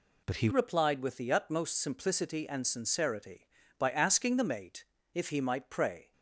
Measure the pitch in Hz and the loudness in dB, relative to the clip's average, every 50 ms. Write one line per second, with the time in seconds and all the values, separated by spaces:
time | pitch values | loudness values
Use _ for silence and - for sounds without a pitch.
0 | _ _ _ _ _ - 123 - 120 110 269 262 - - - 170 156 151 147 135 | _ _ _ _ _ -6 -2 2 2 4 4 2 0 2 2 2 4 4 2 0
1 | 127 131 - - 123 117 147 202 - - 156 165 165 - - - - 156 135 - | -2 -4 -4 -4 -2 2 2 0 2 0 -4 -2 -2 0 -2 -2 -2 -2 -4 -2
2 | - 190 180 - 170 151 160 156 156 - 143 135 127 - - 123 117 - - - | -2 0 0 0 -2 -2 -4 -8 -6 -6 -6 -2 -2 -2 -2 -2 -2 -2 0 0
3 | 160 139 110 101 - 95 90 - _ _ _ _ _ _ _ _ 135 131 123 147 | 0 0 -2 -4 -8 -14 -18 -18 _ _ _ _ _ _ _ _ -2 0 2 2
4 | 156 190 185 - - 247 247 254 254 170 123 104 92 87 - - - _ _ _ | 4 4 4 2 2 2 0 2 0 0 -2 -4 -6 -14 -16 -18 -20 _ _ _
5 | _ _ _ 170 170 - 151 143 131 127 123 139 - _ - - 156 110 87 82 | _ _ _ -6 -4 -2 -2 -2 0 0 -2 -2 -4 _ -2 0 0 0 0 -6
6 | - _ _ _ | -16 _ _ _